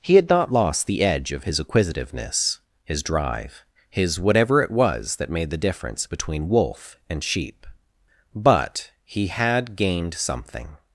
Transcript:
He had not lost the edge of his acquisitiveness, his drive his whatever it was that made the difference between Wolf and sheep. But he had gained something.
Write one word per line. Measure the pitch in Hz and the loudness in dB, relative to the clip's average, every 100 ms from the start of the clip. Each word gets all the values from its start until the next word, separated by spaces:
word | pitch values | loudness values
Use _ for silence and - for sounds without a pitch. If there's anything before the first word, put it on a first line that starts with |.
He | - | 8
had | 190 170 | 6 8
not | 175 160 | 2 4
lost | 123 92 73 - | 2 2 0 -2
the | 101 | 0
edge | 98 73 65 | 2 0 -4
of | 71 | -6
his | - 71 | -4 -4
acquisitiveness, | - 117 92 71 64 - - - - - _ _ | 2 2 2 -2 -8 -10 -6 -2 -2 -4 _ _
his | - 76 | -6 -6
drive | - 80 71 57 55 - _ _ _ | -2 -2 0 -4 -10 -18 _ _ _
his | - 90 80 | -2 0 0
whatever | 95 107 117 143 | 2 4 4 2
it | - | 2
was | 113 120 62 53 | 2 2 0 -6
that | - - | -8 -4
made | 82 80 | -4 -2
the | 78 | -2
difference | 92 - 60 53 | -2 -2 -8 -8
between | - 82 - 76 80 | -8 -8 -6 -4 2
Wolf | 117 104 - - - _ | 2 2 -4 -18 -20 _
and | 78 | -8
sheep. | - 98 110 _ - - _ _ _ _ _ 107 | -4 -4 -6 _ -20 -20 _ _ _ _ _ 2
But | 120 98 - - - _ | 4 4 0 -8 -14 _
he | _ 104 98 | _ -4 -4
had | 107 117 120 120 101 | -2 0 0 -4 -2
gained | 98 87 85 - | 0 0 -4 -6
something. | - 65 - 58 65 78 _ | -6 -6 -8 -14 -14 -18 _